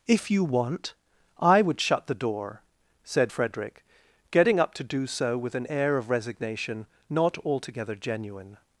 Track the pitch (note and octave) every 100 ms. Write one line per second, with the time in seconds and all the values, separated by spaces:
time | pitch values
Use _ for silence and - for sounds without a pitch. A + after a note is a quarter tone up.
0 | - A3+ - G3+ E3+ B2 A#2+ E3 - -
1 | _ _ _ - E3+ G3 F#3+ D3+ - C#3
2 | - A2+ A#2+ G#2 G2+ G#2 _ _ _ _
3 | - D3 A#2+ - A#2 A2 G#2 - _ _
4 | _ _ _ E3 F3 F#3+ D#3 - C3 C3+
5 | C3 - B2 B2 A#2+ C3 B2 D3 C#3+ C#3
6 | A2+ A#2+ A2 A2+ A2+ A2 - A2 G#2 _
7 | _ D3+ E3+ - - C#3 - A#2+ G#2+ G2+
8 | A#2+ A2 G#2+ G2 G2 G#2 _ _